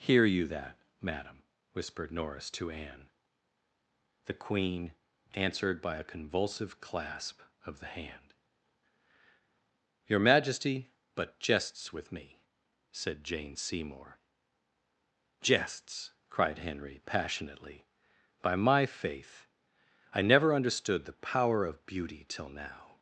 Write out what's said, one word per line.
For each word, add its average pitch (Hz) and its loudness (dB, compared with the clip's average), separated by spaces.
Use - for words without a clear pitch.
"Hear 120 8
you 90 4
that, 71 -8
madam?" 78 -6
whispered 82 -8
Norris 76 -6
to 85 -6
Anne. 69 -12
The 101 -6
queen 90 -2
answered 95 0
by 82 -4
a 78 -10
convulsive 90 -2
clasp - -8
of 73 -12
the - -12
hand. - -12
"Your 104 4
majesty 131 4
but - -6
jests - 0
with 78 -10
me," - -14
said 76 -6
Jane 76 -6
Seymour. 71 -8
"Jests!" - 0
cried 80 0
Henry 71 -8
passionately. 73 -6
"By 90 2
my 127 6
faith! - -10
I 104 2
never 143 8
understood 113 0
the - -16
power 117 2
of 78 -8
beauty 78 -6
till 71 -10
now. 73 -14